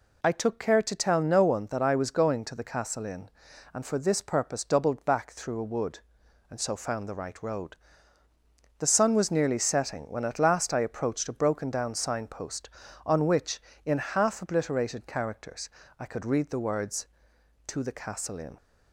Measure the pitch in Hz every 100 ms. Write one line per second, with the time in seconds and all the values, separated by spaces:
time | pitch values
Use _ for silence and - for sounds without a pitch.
0 | _ _ 165 170 233 - - 220 - 196
1 | - 170 156 185 185 110 107 127 135 135
2 | 131 160 160 123 113 120 117 127 110 123
3 | 107 90 98 _ - - - 127 127 143
4 | 160 202 - 151 - 123 - 143 147 127
5 | - 135 - - - 113 110 117 98 -
6 | _ _ _ _ _ 117 - 104 - 113
7 | 101 98 92 - 113 107 87 - _ _
8 | _ _ _ _ _ _ _ _ 151 -
9 | 220 220 196 160 143 120 - 147 135 -
10 | 73 120 117 - 160 175 - 135 113 -
11 | 127 110 - 120 147 151 139 127 120 110
12 | - 117 110 - 87 - - - - -
13 | - 156 156 170 - - - - - 143
14 | - 196 214 - 180 170 156 135 120 117
15 | - 131 113 107 - - - - - _
16 | - 117 110 143 143 131 113 107 104 -
17 | - _ _ _ _ _ - 143 131 -
18 | - 101 - 95 76 - _ _ _